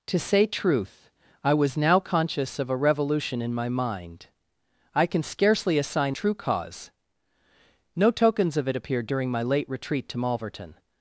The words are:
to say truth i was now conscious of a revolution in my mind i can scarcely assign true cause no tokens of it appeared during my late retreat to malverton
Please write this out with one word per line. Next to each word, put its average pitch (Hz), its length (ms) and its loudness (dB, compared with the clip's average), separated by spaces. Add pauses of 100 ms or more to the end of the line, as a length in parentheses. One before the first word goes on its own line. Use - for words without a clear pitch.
to 185 100 -2
say 202 300 2
truth 147 640 -2 (320)
i 143 100 4
was 147 240 2
now 156 220 4
conscious 160 580 -2
of 131 140 -4
a 131 40 2
revolution 143 640 0
in 117 140 -2
my 120 160 -2
mind 104 580 -6 (680)
i 156 100 4
can 170 160 0
scarcely 196 560 2
assign 139 380 0
true 208 240 0
cause - 540 -6 (1040)
no 202 160 4
tokens 220 460 2
of 131 100 -2
it 131 80 -2
appeared 123 320 -2
during 131 240 -2
my 117 120 -2
late 135 260 -2
retreat 131 400 -4
to - 80 -8
malverton 113 580 -6 (260)